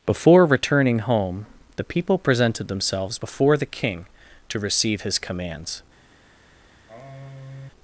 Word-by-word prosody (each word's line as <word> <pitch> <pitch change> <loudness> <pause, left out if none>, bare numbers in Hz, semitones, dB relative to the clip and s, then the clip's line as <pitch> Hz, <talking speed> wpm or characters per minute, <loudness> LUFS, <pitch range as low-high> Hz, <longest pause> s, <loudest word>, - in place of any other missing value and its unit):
Before 175 +3 +7
returning 130 -3 +2
home, 105 -4 -3 0.3
the - - -6
people 175 +2 -1
presented 120 -7 0
themselves 95 +2 -3
before 140 +5 +1
the 145 -1 -5
King 100 -10 -6 0.4
to - - -5
receive 105 -1 0
his - - -1
commands. 90 -3 -9
115 Hz, 105 wpm, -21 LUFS, 95-140 Hz, 0.4 s, Before